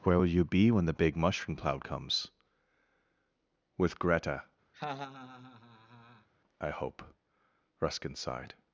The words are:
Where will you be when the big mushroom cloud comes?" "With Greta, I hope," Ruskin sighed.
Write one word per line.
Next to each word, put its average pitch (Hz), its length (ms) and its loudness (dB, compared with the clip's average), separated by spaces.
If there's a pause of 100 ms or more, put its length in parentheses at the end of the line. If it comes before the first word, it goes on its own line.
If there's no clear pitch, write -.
Where 90 140 6
will 90 140 6
you 85 160 4
be 104 260 4
when 95 140 2
the 80 80 0
big 80 240 2
mushroom 82 400 0
cloud 69 260 -4
comes?" - 480 -6 (1500)
"With 90 200 0
Greta, 82 460 0 (2250)
I 76 100 -6
hope," - 480 -10 (640)
Ruskin 73 360 -6
sighed. 64 400 -10 (180)